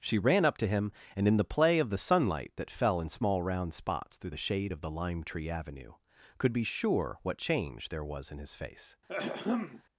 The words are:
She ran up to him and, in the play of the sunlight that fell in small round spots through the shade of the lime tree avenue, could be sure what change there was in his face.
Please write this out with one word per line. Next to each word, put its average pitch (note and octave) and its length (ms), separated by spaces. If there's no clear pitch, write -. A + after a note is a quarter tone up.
She - 160
ran C#3+ 260
up D3+ 140
to A2 100
him G#2 240
and, G2+ 120
in G#2+ 100
the G#2 80
play E3 340
of B2+ 120
the G2 60
sunlight G2 600
that - 140
fell G2+ 280
in E2 80
small G2 340
round F2+ 320
spots - 440
through F2 140
the D2 80
shade G2 360
of D#2+ 120
the D#2+ 80
lime E2+ 340
tree D#2+ 260
avenue, C#2+ 440
could B2+ 140
be A#2 120
sure G2 580
what - 160
change D2 500
there D#2 160
was D2 260
in D2 80
his D2 160
face. - 420